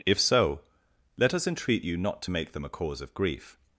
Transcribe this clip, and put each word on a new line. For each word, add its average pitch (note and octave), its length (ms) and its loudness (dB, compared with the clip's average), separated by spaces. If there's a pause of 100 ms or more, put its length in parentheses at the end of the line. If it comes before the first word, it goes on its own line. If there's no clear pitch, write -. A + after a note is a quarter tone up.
If F#2+ 140 4
so, E2+ 420 4 (560)
let B2 160 2
us F3+ 140 -2
entreat C3+ 360 0
you E2+ 140 -2
not F2 260 -4
to - 80 -6
make E2 240 -4
them D2 100 -8
a C#2 60 -10
cause C#2+ 320 -6
of C2+ 120 -14
grief. F2 460 -4 (180)